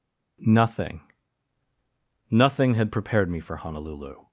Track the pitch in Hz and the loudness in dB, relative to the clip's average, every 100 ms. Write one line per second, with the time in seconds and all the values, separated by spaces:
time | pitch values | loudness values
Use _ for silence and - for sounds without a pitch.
0 | _ _ _ _ 110 110 113 - 85 78 | _ _ _ _ 4 4 4 0 -8 -10
1 | _ _ _ _ _ _ _ _ _ _ | _ _ _ _ _ _ _ _ _ _
2 | _ _ _ 113 135 135 131 117 110 117 | _ _ _ 4 4 4 0 2 0 -4
3 | - 110 90 85 82 80 85 76 78 73 | -2 -2 0 -4 -8 -12 -10 -10 -10 -12
4 | 71 - _ | -14 -16 _